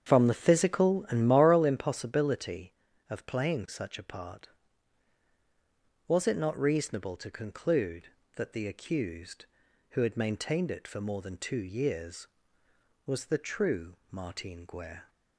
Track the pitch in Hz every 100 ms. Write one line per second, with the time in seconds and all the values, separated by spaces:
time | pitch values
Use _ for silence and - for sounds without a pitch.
0 | - 131 120 117 - 165 180 - 185 190
1 | - 120 117 131 156 170 151 131 - -
2 | 120 147 147 123 - 87 92 _ _ _
3 | _ 107 - 127 147 151 95 - 101 -
4 | 95 98 90 95 - _ _ _ _ _
5 | _ _ _ _ _ _ _ _ _ _
6 | - 175 226 196 156 151 139 151 - 104
7 | 95 87 101 - 110 - - 160 92 85
8 | - _ _ - 117 113 104 - - 160
9 | 98 82 80 - - _ _ _ _ -
10 | 117 110 110 107 - 156 175 90 - 107
11 | 104 101 95 92 - 127 92 107 143 82
12 | 85 - - _ _ _ _ _ _ _
13 | - 135 - 156 - - 196 98 82 -
14 | _ 98 87 - 98 85 87 90 82 82
15 | - _ _